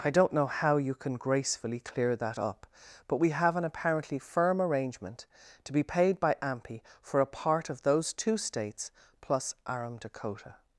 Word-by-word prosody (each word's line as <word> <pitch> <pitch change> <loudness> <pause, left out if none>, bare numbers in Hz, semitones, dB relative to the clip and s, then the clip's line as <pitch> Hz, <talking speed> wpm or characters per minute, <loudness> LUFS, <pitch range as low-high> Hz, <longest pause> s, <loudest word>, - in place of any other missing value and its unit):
I 145 - +3
don't 180 +4 +5
know 145 -2 +3
how 150 +1 +3
you 135 -2 -1
can 135 0 -5
gracefully 130 -2 0
clear 120 0 0
that 115 -1 -4
up, - - -4 0.4
but - - +1
we 170 -1 +4
have 170 +3 +3
an 175 - 0
apparently 155 -3 -1
firm 180 +7 +2
arrangement 135 -7 -2 0.4
to 140 - -10
be 150 0 +4
paid 180 +2 +3
by 155 -3 +4
AMPI 120 -4 -5 0.2
for 140 - 0
a 135 - +6
part 155 +4 0
of 145 -4 -8
those 150 +3 +3
two 220 0 0
states 110 - -4 0.3
plus - - -1
Aram 120 -1 -5
Dakota. 110 -2 -10
140 Hz, 180 wpm, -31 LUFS, 125-165 Hz, 0.4 s, a